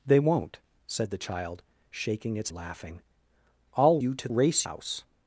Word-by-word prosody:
'They 140 0 +8
won't,' 160 +3 +1 0.3
said - - -3
the - - -5
child, 90 0 -7 0.3
shaking 110 +1 -4
its 110 -2 -4
laughing. 85 0 -12 0.7
'I'll 155 0 +6
you 130 0 -1
to 130 0 -7
race 130 +7 +4
house!' - - -7
115 Hz, 150 wpm, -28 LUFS, 90-140 Hz, 0.7 s, They